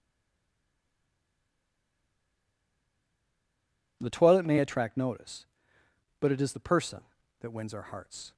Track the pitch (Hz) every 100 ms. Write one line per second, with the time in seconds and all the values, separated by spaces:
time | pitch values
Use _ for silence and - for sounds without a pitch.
0 | _ _ _ _ _ _ _ _ _ _
1 | _ _ _ _ _ _ _ _ _ _
2 | _ _ _ _ _ _ _ _ _ _
3 | _ _ _ _ _ _ _ _ _ _
4 | 120 - 170 185 165 147 139 - 113 -
5 | 131 101 - - - _ _ _ _ _
6 | _ _ 147 135 139 117 - 175 - 98
7 | - _ _ _ 117 113 107 110 - 101
8 | 85 - -